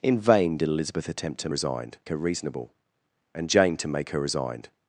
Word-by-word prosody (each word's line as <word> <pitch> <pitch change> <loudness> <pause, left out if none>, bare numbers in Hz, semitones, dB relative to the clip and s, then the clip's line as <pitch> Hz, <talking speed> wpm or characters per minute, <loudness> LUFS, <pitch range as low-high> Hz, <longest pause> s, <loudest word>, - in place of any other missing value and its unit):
In 130 -2 +4
vain 105 -8 +5
did 80 - 0
Elizabeth 80 0 -2
attempt - - -6
to - - -5
resigned 60 -4 -4
her 80 - -3
reasonable, 80 -6 -4 0.6
and 80 +1 -6
Jane 95 -4 +6
to 75 - -4
make 75 -1 -3
her 75 - -2
resigned. 65 -4 -3
80 Hz, 185 wpm, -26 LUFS, 70-85 Hz, 0.6 s, Jane